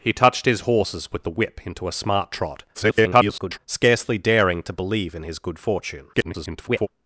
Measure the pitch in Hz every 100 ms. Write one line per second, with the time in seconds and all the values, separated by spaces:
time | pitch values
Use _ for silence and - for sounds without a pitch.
0 | 117 - 127 - - 110 - 117 95 85
1 | - 92 - 82 110 - - 104 90 -
2 | 104 101 87 - 85 69 _ - 107 -
3 | 110 90 101 - 92 - - - 120 120
4 | - 107 110 113 95 87 - 90 92 110
5 | 87 80 82 80 - 80 - 95 - 73
6 | 67 - 85 85 78 80 - 120 104 _